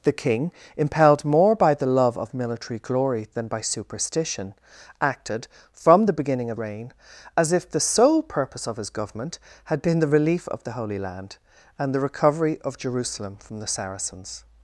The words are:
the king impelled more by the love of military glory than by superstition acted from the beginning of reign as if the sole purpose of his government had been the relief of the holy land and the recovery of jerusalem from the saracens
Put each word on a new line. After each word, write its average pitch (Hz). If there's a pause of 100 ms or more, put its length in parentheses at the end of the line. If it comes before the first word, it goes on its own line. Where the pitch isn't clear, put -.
the 147
king 135 (260)
impelled 151
more 170
by 165
the 139
love 127
of -
military 120
glory 127
than 117
by 113
superstition 107 (440)
acted 127 (260)
from 185
the 190
beginning 127
of 110
reign 110 (440)
as 165
if 175
the 160
sole 294
purpose -
of 113
his 101
government 107 (260)
had 151
been 165
the 156
relief 151
of -
the 117
holy 107
land 95 (400)
and 135
the 135
recovery 156
of 135
jerusalem 120
from 107
the 107
saracens 95 (200)